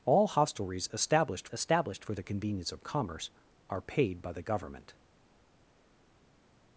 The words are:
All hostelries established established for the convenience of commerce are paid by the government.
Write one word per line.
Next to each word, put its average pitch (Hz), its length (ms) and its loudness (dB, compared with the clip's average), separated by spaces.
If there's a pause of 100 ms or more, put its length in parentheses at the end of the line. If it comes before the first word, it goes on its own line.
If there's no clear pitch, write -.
All 180 240 6
hostelries 95 640 0
established 147 600 2
established 143 500 0
for 107 120 -6
the 95 80 -6
convenience 101 500 -2
of - 100 -14
commerce 98 480 -4 (380)
are 95 140 -4
paid 92 400 0
by 87 100 -6
the 85 100 -8
government. 80 520 -6 (1800)